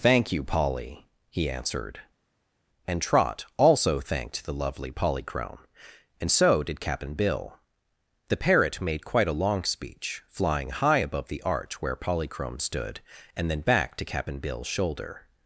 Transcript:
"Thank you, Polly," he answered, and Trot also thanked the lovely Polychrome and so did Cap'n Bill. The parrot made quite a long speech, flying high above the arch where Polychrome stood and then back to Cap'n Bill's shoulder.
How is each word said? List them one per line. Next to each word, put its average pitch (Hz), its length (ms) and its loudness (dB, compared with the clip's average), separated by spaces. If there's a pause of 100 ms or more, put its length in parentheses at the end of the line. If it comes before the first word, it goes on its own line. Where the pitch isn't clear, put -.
"Thank 120 300 6
you, 76 120 0
Polly," 67 640 -2 (240)
he 82 180 -2
answered, 62 520 -6 (840)
and 87 160 -2
Trot 87 440 2 (120)
also 127 440 6
thanked - 440 -6
the 76 80 -6
lovely 69 380 -4
Polychrome 67 720 -2 (600)
and 85 120 0
so 120 320 4
did 76 160 -6
Cap'n 71 340 -6
Bill. 73 460 -2 (680)
The 107 80 2
parrot 156 440 4
made 80 240 -2
quite 110 220 2
a 78 100 0
long 95 260 2
speech, - 640 -6
flying 73 440 0
high 147 260 2
above 76 300 -2
the - 160 -6
arch - 360 -4
where 65 160 -2
Polychrome 73 640 -4
stood - 420 -4 (340)
and 85 160 0
then 76 100 0
back 107 360 2
to - 80 -6
Cap'n 69 340 -6
Bill's 67 260 -6
shoulder. - 640 -4 (180)